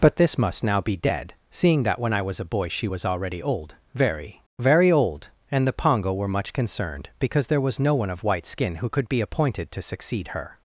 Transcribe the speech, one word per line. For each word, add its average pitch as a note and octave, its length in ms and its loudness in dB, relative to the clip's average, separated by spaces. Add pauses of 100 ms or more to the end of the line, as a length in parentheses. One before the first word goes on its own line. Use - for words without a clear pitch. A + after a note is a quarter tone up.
But - 140 6
this F3 220 4
must G2+ 260 0
now G2+ 180 2
be G2 160 -2
dead, - 380 -4 (160)
seeing D#3+ 320 2
that G2+ 160 0
when A#2 120 0
I G2+ 120 0
was F#2+ 160 -4
a F#2+ 60 -4
boy F#2 220 -2
she - 200 -4
was F#2 180 -4
already F#2 400 -2
old, F#2+ 320 -4 (180)
very, F2 480 -2 (160)
very D#3 320 6
old, G#2 400 2 (220)
and C3 160 2
the B2+ 60 0
Pongo G2+ 400 0
were G2+ 140 -2
much G2 260 -2
concerned E2 560 -4 (100)
because C#3 280 0
there D3 140 2
was C3+ 180 -2
no D3 140 2
one G#2+ 160 0
of F2+ 140 -8
white G2 220 0
skin F2 300 -2
who A2+ 120 -6
could B2 220 -2
be A#2+ 120 2
appointed A2+ 500 -2
to G2 100 -8
succeed - 480 -6
her. D#2+ 260 -8 (140)